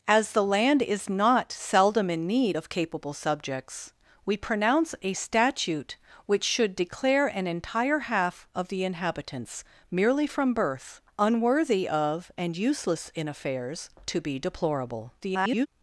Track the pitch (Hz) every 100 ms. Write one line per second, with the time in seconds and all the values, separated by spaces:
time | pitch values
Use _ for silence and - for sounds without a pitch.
0 | - 214 214 220 196 196 254 285 233 202
1 | - 190 214 247 - - - 190 196 214
2 | 185 165 165 247 240 156 - 190 165 156
3 | 143 143 156 151 143 131 - - - _
4 | _ _ - 208 - 214 214 294 320 -
5 | 190 185 - 226 247 - - 156 - -
6 | _ - - 202 - - 214 185 175 -
7 | 262 269 285 196 185 170 - 226 262 302
8 | 254 214 180 - - - 180 190 185 165
9 | 175 - - 131 113 - - - _ 180
10 | 214 277 294 - 269 233 170 131 - -
11 | _ - 208 233 233 285 302 196 180 151
12 | 151 160 - - 175 165 233 294 - 165
13 | - - 156 143 151 131 123 170 - -
14 | - 180 156 135 180 - 165 143 123 117
15 | 117 _ 196 190 196 240 277 _